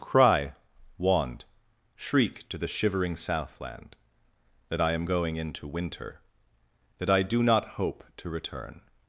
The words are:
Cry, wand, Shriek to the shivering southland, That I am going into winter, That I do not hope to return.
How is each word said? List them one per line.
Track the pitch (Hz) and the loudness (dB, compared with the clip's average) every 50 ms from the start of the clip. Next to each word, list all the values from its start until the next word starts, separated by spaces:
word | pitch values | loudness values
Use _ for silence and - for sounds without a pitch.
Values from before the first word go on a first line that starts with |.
Cry, | - - - 131 131 117 92 76 71 69 - _ _ _ _ - - - - | -12 4 6 8 8 8 6 4 0 -4 -10 _ _ _ _ -20 -20 -20 -10
wand, | - 90 92 92 82 69 64 58 58 - _ _ _ _ _ _ _ _ _ _ | -2 2 4 4 4 2 -2 -6 -14 -16 _ _ _ _ _ _ _ _ _ _
Shriek | - - - - 139 120 - - - - _ | -14 -6 0 2 2 2 2 -2 -12 -14 _
to | - | -8
the | 80 87 | -6 -6
shivering | 85 - - - 104 92 95 90 87 85 | -6 -4 0 0 0 2 0 -2 -2 -2
southland, | 80 - - 85 78 76 - - - 67 62 57 - - - - _ _ _ _ _ _ _ _ _ _ _ _ _ _ | -4 -4 -2 -2 -4 -4 -8 -12 -14 -12 -12 -12 -14 -18 -20 -20 _ _ _ _ _ _ _ _ _ _ _ _ _ _
That | _ - 80 | _ 0 0
I | 82 80 | 2 2
am | 82 82 85 | 2 0 0
going | 87 90 87 85 82 80 | 0 0 0 0 -2 -2
into | 80 80 78 76 - - | -4 -6 -6 -8 -8 -10
winter, | 73 71 85 87 80 - - 57 52 - - _ _ _ _ _ _ _ _ _ _ _ _ _ _ _ | -6 -6 -4 -6 -6 -8 -10 -12 -12 -12 -16 _ _ _ _ _ _ _ _ _ _ _ _ _ _ _
That | _ - 104 | _ 2 4
I | 98 95 | 4 4
do | 95 98 113 120 120 | 4 2 0 2 4
not | 120 113 107 - - - | 4 4 4 2 -2 -6
hope | - 95 82 - - - - _ | -4 -4 -4 -4 -8 -20 -20 _
to | - - 87 | -12 -10 -6
return. | 80 80 - - - 65 53 55 - 87 _ _ _ _ _ | -6 -6 -8 -8 -10 -10 -10 -12 -14 -18 _ _ _ _ _